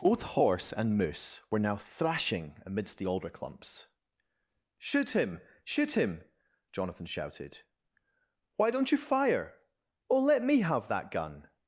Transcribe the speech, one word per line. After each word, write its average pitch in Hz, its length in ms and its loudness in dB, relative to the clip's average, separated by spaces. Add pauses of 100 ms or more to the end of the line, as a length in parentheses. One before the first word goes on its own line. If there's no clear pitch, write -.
Both 220 220 4
horse 101 500 2
and 110 240 2
moose - 440 0 (100)
were 110 80 2
now 104 160 2
thrashing 101 880 -2
amidst 98 360 -6
the 98 60 -4
alder 90 240 -2
clumps. - 600 -10 (880)
"Shoot - 340 0
him, 104 300 0 (240)
shoot 294 320 0
him!" 95 260 0 (480)
Jonathan 90 340 -6
shouted. 73 580 -8 (920)
"Why 220 160 2
don't 262 220 2
you 285 40 4
fire? 247 640 0 (500)
Oh, 262 120 4
let 277 200 4
me 262 200 4
have 160 260 0
that - 240 -4
gun!" 76 380 -6 (180)